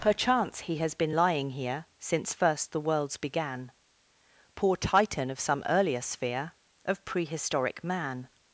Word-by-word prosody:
Perchance 225 +1 +3
he 165 -2 -3
has 160 0 -1
been 155 -2 0
lying 160 -5 +3
here 130 +3 -5
Since 165 -3 -1
first 160 -5 +2
the 160 - -1
worlds 150 -2 0
began, 135 -4 -4 0.8
Poor 190 -2 +3
Titan 190 -11 +3
of 130 -2 -7
some 140 0 +1
earlier 175 -9 +3
sphere 130 +8 -3 0.3
Of 195 +1 -2
prehistoric 160 -6 -1
Man! 135 -8 -4
155 Hz, 140 wpm, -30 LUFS, 135-175 Hz, 0.8 s, Perchance